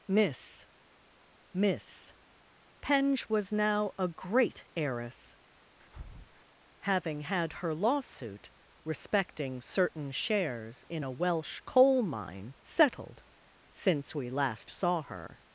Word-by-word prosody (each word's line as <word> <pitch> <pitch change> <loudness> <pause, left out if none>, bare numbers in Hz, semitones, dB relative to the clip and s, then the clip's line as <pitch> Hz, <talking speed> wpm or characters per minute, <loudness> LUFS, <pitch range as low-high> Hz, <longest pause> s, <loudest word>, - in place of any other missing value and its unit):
Miss 195 - +1 0.9
miss 195 +1 -1 0.7
Penge 275 -3 +3
was 210 -3 0
now 210 -1 +2
a 185 -1 +1
great 195 +9 0
heiress, 125 -6 -4 1.4
having 175 -6 0
had 170 0 -1
her 170 -3 -3
lawsuit 165 - -2 0.3
respecting 155 -5 -2
certain 155 -2 -1
shares 130 - -1
in 160 -3 -4
a 135 -2 -4
Welsh 165 +2 -1
coal 260 0 +7
mine 110 - -6
settled 305 -6 +2 0.5
since 155 -5 0
we 125 -4 -4
last 130 -6 -1
saw 175 -3 0
her. 85 -11 -12
170 Hz, 100 wpm, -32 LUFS, 135-210 Hz, 1.4 s, coal